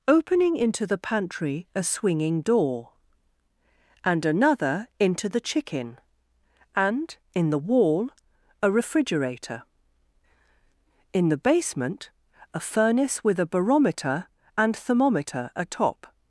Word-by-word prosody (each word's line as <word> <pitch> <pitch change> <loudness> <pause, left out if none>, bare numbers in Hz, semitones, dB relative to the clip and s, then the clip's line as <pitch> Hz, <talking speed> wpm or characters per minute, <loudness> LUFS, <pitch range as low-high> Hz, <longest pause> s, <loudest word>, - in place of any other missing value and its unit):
Opening 335 +4 +4
into 225 -5 0
the 200 - 0
pantry 175 - -4
a 190 - -1
swinging 165 -4 0
door, 135 - 0 1.1
and 170 -3 +1
another 190 - +2
into 200 +1 +1
the 235 - -1
chicken, 145 - -5 0.8
and 210 +12 0 0.2
in 170 -4 +1
the 150 -1 +1
wall 205 - +2 0.5
a 200 - +5
refrigerator. 195 - -1 1.5
In 180 -4 +3
the 155 - +2
basement 305 - 0 0.4
a - - -5
furnace 230 +5 +1
with 205 -4 +2
a 180 - +2
barometer 180 - +1 0.3
and 220 +1 +3
thermometer 200 - 0
atop. 180 -1 -3
195 Hz, 105 wpm, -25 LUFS, 160-240 Hz, 1.5 s, a